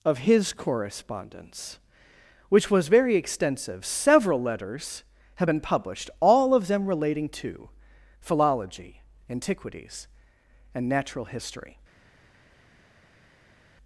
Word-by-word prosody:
Of 155 -4 +1
his 210 - +3
correspondence, 100 -3 -9 0.7
which 205 +1 +4
was 190 -3 +3
very 235 0 +5
extensive, 135 - -3
several 225 - +4
letters 115 -3 -7 0.3
have 180 -2 -1
been 155 -2 0
published, - - -4
all 265 0 +6
of 250 -8 +3
them 200 0 0
relating 150 -5 -2
to - - -12 0.5
philology, 145 - -2 0.3
antiquities, 125 +10 -9 0.7
and 125 -1 -5
natural 140 0 -3
history. - - -12
155 Hz, 95 wpm, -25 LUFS, 130-205 Hz, 0.7 s, all